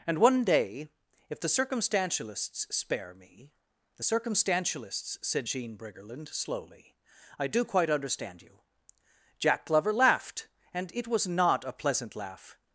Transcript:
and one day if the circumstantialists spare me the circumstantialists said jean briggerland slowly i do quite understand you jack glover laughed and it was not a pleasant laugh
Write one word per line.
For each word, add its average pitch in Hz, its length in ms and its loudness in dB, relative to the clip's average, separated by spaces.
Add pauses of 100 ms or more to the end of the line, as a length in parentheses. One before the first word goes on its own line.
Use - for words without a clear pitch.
and 165 120 0
one 254 240 6
day 139 460 2 (400)
if 147 100 -8
the - 80 -4
circumstantialists 190 1300 -2
spare 95 400 -4
me 95 400 -20 (440)
the - 60 -8
circumstantialists 185 1200 -2
said 127 260 -2
jean 117 320 -4
briggerland 110 520 -12
slowly 87 680 -8 (440)
i 143 80 0
do 151 180 2
quite 180 260 2
understand 131 520 -2
you - 180 -20 (800)
jack - 280 2
glover 156 260 4
laughed 214 560 2 (260)
and 180 200 -4
it 233 140 -4
was 226 180 0
not 175 380 4
a 131 80 -6
pleasant 127 420 -2
laugh 95 420 -10 (180)